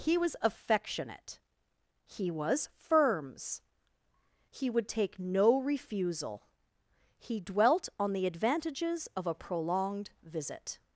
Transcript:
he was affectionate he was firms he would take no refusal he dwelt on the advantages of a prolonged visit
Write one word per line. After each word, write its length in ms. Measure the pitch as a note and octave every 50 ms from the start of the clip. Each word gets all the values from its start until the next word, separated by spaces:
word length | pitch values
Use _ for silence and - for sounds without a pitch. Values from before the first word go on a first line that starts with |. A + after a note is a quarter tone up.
| -
he 140 | D#4 E4+
was 180 | F4 F4 E4+ - -
affectionate 960 | - A3 - - - - A3 G3+ - - - - C3+ A#2+ F2 - _ - - _ _ _ _ _ _ _ _ _ _ _ _ _ _
he 240 | _ - - G3 F3
was 380 | E3 D#3 D3 D#3+ A#3+ D4+ - - _
firms 840 | _ - - D#4+ D#4 D4+ B3+ G3+ D#3+ C#3+ C3+ - - - - - - _ _ _ _ _ _ _ _ _ _ _ _ _ _ _ _ _ _
he 180 | - - C4+
would 200 | B3+ A3 A#3 A3
take 320 | A3+ - A3+ G#3 F#3 - -
no 420 | F3+ F#3 F#3 F#3+ G3+ A3+ B3+ C4+
refusal 840 | B3+ C#4+ D4 C4 - - A3 G3 F#3 F3 E3+ - D3+ A2+ G#2 G#2 _ _ _ _ _ _ _ _ _ _ _ _ _ _ _ _
he 200 | - - A#3 G#3+
dwelt 480 | F3 - F#3 G3+ G#3+ B3 D4+ F#4+ - - _ -
on 140 | G3+ G3+ G3
the 120 | F#3+ F#3
advantages 840 | F#3 E3 E3 G3+ A#3 - E4 - D#4+ C#4 - E4 E4 E4+ - - - _
of 120 | F#3+ F3
a 80 | F3 D#3+
prolonged 760 | - - - F3+ E3+ D#3+ E3 F3 F#3+ F#3+ G3 G3+ G3+ G3+ - _ _ -
visit 560 | E3 D#3 D#3+ C#3+ - - - _ - - - _ _ _